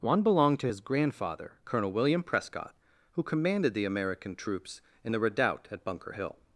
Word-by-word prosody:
One 210 - +4
belonged 150 -10 +6
to 130 - 0
his 120 -5 -1
grandfather, 135 +6 -2
Colonel 100 - 0
William 145 - +3
Prescott, 175 - -3 0.4
who 170 - -1
commanded 180 +5 +2
the 105 -1 0
American 95 -1 -3
troops 95 -2 -6 0.2
in 115 - -4
the 115 - +1
redoubt 110 -1 +1
at - - -11
Bunker - - -7
Hill. - - -6
120 Hz, 175 wpm, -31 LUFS, 100-160 Hz, 0.4 s, belonged